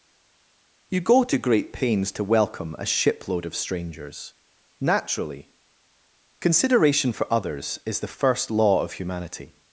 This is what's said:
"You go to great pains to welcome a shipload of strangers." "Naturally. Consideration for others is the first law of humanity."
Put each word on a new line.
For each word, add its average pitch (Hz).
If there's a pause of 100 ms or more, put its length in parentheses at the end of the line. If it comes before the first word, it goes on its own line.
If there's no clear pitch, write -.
(920)
"You 185
go 240
to 143
great 113
pains 104
to 104
welcome 95
a -
shipload -
of 82
strangers." 80 (480)
"Naturally. 101 (920)
Consideration 165
for -
others 87
is 110
the -
first -
law 107
of -
humanity." 90 (180)